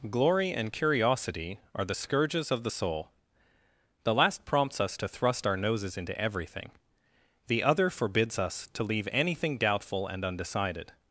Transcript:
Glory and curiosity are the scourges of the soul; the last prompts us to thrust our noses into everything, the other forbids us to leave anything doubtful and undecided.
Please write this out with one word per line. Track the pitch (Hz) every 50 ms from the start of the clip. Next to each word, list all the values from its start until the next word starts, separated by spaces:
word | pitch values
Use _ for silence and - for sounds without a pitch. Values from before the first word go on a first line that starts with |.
| - 104
Glory | 104 120 123 170 185 190 190 185
and | - 117 110 110 -
curiosity | - 160 156 147 123 110 120 127 - - - 80 82 82 87 95 - - _ -
are | - 98
the | 90
scourges | 95 - - - 139 139 156 147 - 170 151 -
of | 135 117 120
the | 120
soul; | - - 104 90 80 78 78 - _ _ _ _ _ _ _ _ _ _ _ _ _ _ _ _ _ _ _
the | 113 113
last | 123 156 202 - - _
prompts | - - 143 139 135 - -
us | 101 95 -
to | - - 98
thrust | - - - 123 123 - -
our | 104 98
noses | 92 98 107 117 107 98 95 -
into | 95 87 87 - -
everything, | 107 110 104 92 82 - - - - - _ _ _ _ _ _ _ _ _ _ _ _ _ _ _
the | - 113 113
other | - 135 160 170 185 180
forbids | - - 123 101 95 110 113 113 -
us | - 95 87 - - - - _
to | -
leave | 113 104 110 107 101 -
anything | - 127 151 175 165 - - 160 143
doubtful | 110 113 107 104 101 - - 104 95 95
and | 92 92 95
undecided. | 95 92 90 90 87 - - 107 98 95 85 85 80 - - _ _ _